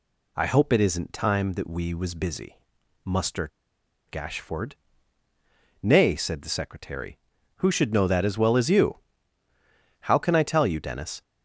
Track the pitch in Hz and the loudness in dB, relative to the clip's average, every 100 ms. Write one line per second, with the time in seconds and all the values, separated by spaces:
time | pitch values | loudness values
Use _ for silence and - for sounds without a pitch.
0 | _ _ _ - 85 135 - 117 101 85 | _ _ _ -4 2 4 4 4 2 0
1 | - - 107 101 98 92 - 85 85 85 | -6 -2 0 0 0 -4 -6 -4 -4 -4
2 | 90 85 87 - 53 _ _ _ _ _ | -6 -4 -4 -6 -14 _ _ _ _ _
3 | 95 92 - - 78 _ _ _ _ _ | -4 -2 -2 -6 -8 _ _ _ _ _
4 | _ 80 73 - - 80 120 - _ _ | _ -10 -8 -10 -8 -6 -6 -10 _ _
5 | _ _ _ _ _ _ _ _ 101 160 | _ _ _ _ _ _ _ _ 4 4
6 | 135 76 - 78 71 - - - - 67 | 4 0 -4 -6 -6 -8 -8 -12 -12 -10
7 | 50 - _ _ _ _ 190 - 120 107 | -10 -16 _ _ _ _ 0 0 2 2
8 | 95 90 101 101 110 123 123 202 117 - | 4 2 0 2 2 2 4 2 2 -2
9 | _ _ _ _ _ _ _ _ _ _ | _ _ _ _ _ _ _ _ _ _
10 | - 135 - 165 151 156 120 80 - 64 | 0 0 4 2 2 0 0 -2 -6 -8
11 | 78 - _ _ | -10 -12 _ _